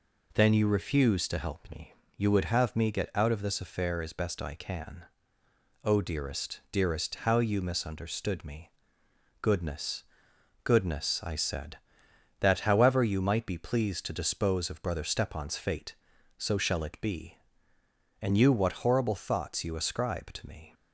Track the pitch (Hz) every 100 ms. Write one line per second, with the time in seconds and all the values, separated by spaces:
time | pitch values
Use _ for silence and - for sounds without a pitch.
0 | _ _ _ - 107 107 104 101 - 139
1 | 127 95 - 80 78 - - - 78 -
2 | _ - 101 101 82 120 123 113 110 101
3 | 85 104 113 107 101 - 92 - 87 85
4 | 80 - 85 - 73 76 - 87 71 82
5 | - _ _ _ _ _ _ _ 107 104
6 | 92 78 69 - - - _ 101 92 80
7 | - - - 120 117 101 90 85 82 80
8 | 82 - 104 90 76 73 82 _ _ _
9 | _ _ _ _ 110 98 82 71 - -
10 | _ _ _ _ _ _ - 117 92 73
11 | - - 85 78 - 73 71 - _ _
12 | _ _ _ _ 98 95 107 104 127 131
13 | 117 98 95 113 - 85 - 120 107 92
14 | - 82 85 - 101 92 85 - 90 82
15 | - - 104 82 76 - - 78 - -
16 | _ _ _ _ - 104 - 87 78 -
17 | 110 82 82 - _ _ _ _ _ _
18 | _ _ 101 101 135 117 92 - 120 131
19 | 120 101 - 101 73 - 85 80 - -
20 | 123 90 - - 69 76 80 _ _